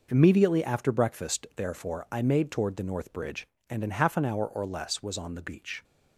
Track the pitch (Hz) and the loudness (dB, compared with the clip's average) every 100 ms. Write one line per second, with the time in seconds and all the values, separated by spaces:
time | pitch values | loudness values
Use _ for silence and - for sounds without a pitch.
0 | _ 127 165 196 196 165 123 120 - 113 | _ 8 8 8 4 2 0 0 0 2
1 | 113 - 85 - - - 92 85 92 82 | 0 0 -6 -6 -8 -6 -6 -6 -6 -6
2 | - 117 123 143 151 - 104 95 95 90 | -6 -2 2 2 0 -2 -2 -2 -4 -4
3 | - 92 76 - - _ _ 113 104 98 | -6 -8 -8 -8 -16 _ _ -6 -4 0
4 | 160 - 139 104 107 110 98 90 - - | 0 0 -2 -2 -4 -4 -6 -6 -6 -6
5 | 104 98 87 85 82 - - - _ _ | -6 -8 -8 -10 -10 -12 -12 -14 _ _
6 | _ | _